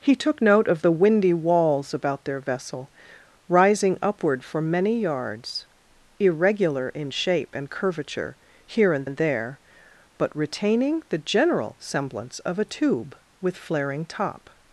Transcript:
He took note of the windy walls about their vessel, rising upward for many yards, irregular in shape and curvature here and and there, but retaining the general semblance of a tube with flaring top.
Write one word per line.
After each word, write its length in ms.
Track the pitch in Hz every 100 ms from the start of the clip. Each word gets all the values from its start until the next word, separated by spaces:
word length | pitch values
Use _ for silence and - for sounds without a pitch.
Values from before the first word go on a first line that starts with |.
He 140 | -
took 260 | 262 311 302
note 260 | 214 208 220
of 140 | 165
the 100 | 175
windy 420 | 160 202 220 185
walls 600 | 170 160 175 160 143 143
about 320 | 139 143 139
their 140 | - 139
vessel, 500 | 135 127 - 131 135 _ - - - _ -
rising 520 | 180 196 208 196 180
upward 420 | 196 - 165 131
for 160 | - 160
many 400 | 160 170 202 233
yards, 680 | 190 135 117 110 - - - _ _ _ _ _
irregular 680 | 196 156 185 208 175 135 127
in 220 | - 143
shape 420 | - - 175 117
and 160 | - 139
curvature 640 | - 196 160 143 - 82 - _ _
here 280 | _ - 196
and 120 | 143
and 120 | 139
there, 460 | 139 160 123 117 139 _ - - - _ _
but 160 | 160
retaining 720 | 147 151 - 208 233 269 320 -
the 80 | 165
general 580 | - 202 330 214 107 -
semblance 600 | - 151 139 117 120 -
of 200 | - 180
a 60 |
tube 500 | 208 - 302 147 135 - _ _
with 120 | 185
flaring 520 | 180 - 156 139 139 165
top. 420 | - 185 - - _ _